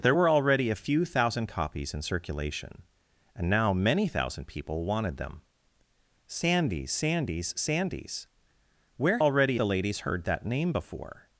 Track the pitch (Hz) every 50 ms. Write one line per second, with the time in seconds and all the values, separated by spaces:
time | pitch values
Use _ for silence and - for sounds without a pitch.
0 | - - 175 170 180 165 156 147 135 139 139 131 131 113 107 - - - 143 156
1 | 175 - - 135 120 117 - 123 113 - - - 80 78 - 73 71 - - 76
2 | 76 - 95 87 - - 76 73 73 73 - - - - - - - _ _ _
3 | _ _ _ _ _ _ _ - 87 87 101 110 113 107 95 92 95 110 143 196
4 | 214 165 - 73 65 64 - - 69 - - 73 - - 78 82 85 90 104 110
5 | 110 90 69 - 65 67 - 78 _ _ _ _ _ _ _ _ _ _ _ _
6 | _ _ _ _ _ _ - - - 170 175 180 170 123 90 73 67 65 - -
7 | - 156 165 170 143 - 80 82 87 - - - - - 151 165 190 185 98 -
8 | - - - - - _ _ _ _ _ _ _ _ _ _ _ _ _ _ -
9 | 123 170 214 - 156 147 135 139 139 131 127 117 113 101 98 95 92 101 101 -
10 | - - 92 87 87 101 82 - - 101 123 139 165 180 143 90 - - - 73
11 | - - - - _ _ _